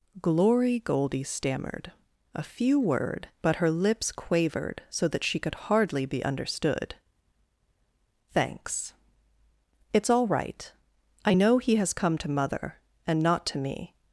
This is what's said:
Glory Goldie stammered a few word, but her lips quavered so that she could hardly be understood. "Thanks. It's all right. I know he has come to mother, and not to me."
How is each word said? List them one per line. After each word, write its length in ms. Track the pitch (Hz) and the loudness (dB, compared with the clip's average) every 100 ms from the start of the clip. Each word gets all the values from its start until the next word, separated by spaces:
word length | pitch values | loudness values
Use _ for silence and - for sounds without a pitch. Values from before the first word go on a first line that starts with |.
| _ 190 | _ -4
Glory 580 | 180 160 202 247 247 240 | 0 4 4 4 2 0
Goldie 440 | - 139 139 135 | 0 0 0 -2
stammered 680 | 139 - 139 131 - - - _ _ _ _ | -6 -4 -2 -4 -6 -10 -14 _ _ _ _
a 100 | - | -10
few 360 | 147 - 240 285 | -10 -2 2 4
word, 480 | 214 127 - - - _ | 2 0 -2 -6 -10 _
but 160 | 165 156 | -2 2
her 120 | 170 | 0
lips 420 | 165 202 226 - | 2 0 0 -4
quavered 680 | - - 170 160 - - - - | -8 -2 0 0 -2 -6 -10 -10
so 180 | - 170 | -2 0
that 160 | - | 0
she 160 | - 156 | -2 -4
could 160 | - | -6
hardly 500 | - - 214 214 156 | -8 0 2 2 -2
be 180 | 135 131 | -2 -2
understood. 720 | - 135 - - 160 - - - _ _ _ _ _ _ _ _ _ _ _ _ _ | -2 -2 -6 -2 0 0 -6 -12 _ _ _ _ _ _ _ _ _ _ _ _ _
"Thanks. 600 | - 127 - - - - _ _ _ _ _ _ _ _ _ _ | -2 -2 -6 -8 -8 -10 _ _ _ _ _ _ _ _ _ _
It's 160 | 214 214 | 0 2
all 180 | 240 233 | 2 2
right. 440 | 135 - - - _ _ _ _ _ | 0 -2 -12 -18 _ _ _ _ _
I 80 | - | 2
know 280 | 185 208 247 | 4 6 4
he 180 | - 220 | 4 2
has 160 | 185 | 0
come 260 | - 180 160 | 0 -2 0
to 100 | 143 | -2
mother, 520 | 143 139 - - - _ _ - | -2 0 -2 -8 -12 _ _ -2
and 140 | 165 | 2
not 260 | 165 170 - | 2 2 -2
to 120 | 143 | -4
me." 360 | 135 - 175 _ _ | -6 -8 -12 _ _